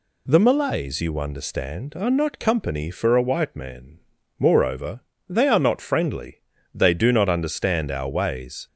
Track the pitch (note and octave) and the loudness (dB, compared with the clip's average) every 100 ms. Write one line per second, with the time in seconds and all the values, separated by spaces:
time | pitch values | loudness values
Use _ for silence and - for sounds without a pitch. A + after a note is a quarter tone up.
0 | _ _ - D#3 A3+ C#4+ C#4+ G#2+ C#2 C2+ | _ _ 2 4 6 2 0 -4 -4 -4
1 | E2 D2+ D2 C#2 - D2 C2 E2 C#3 - | -4 -2 -4 -6 -8 -8 -6 -8 -8 -4
2 | A3 C4 D4+ - - A#3+ - D3+ D#2 - | -2 0 -2 -2 -2 0 -2 -4 -6 -2
3 | A#2 B2 B2 D3+ D#3+ - C2 B1 B1+ D#2 | 2 2 2 -2 -4 -6 -10 -12 -18 -20
4 | _ _ _ _ C#3+ D#3 C2+ C2 C#2+ A2 | _ _ _ _ 2 4 2 -2 -8 -10
5 | _ _ _ F#3 C#4+ G#3 C3 - - C#3+ | _ _ _ 0 2 4 2 0 -2 0
6 | E3+ D#2+ B1+ - _ _ _ G2 F#2+ E2+ | 0 -4 -8 -18 _ _ _ 2 2 4
7 | A#2 A#2+ F#2+ F2 E2 - G2 E2+ D2 C2+ | 4 4 2 0 -2 -2 0 0 -2 -4
8 | C2+ D#2 F#2+ C2 B1+ - - | -4 -2 -2 -4 -10 -14 -16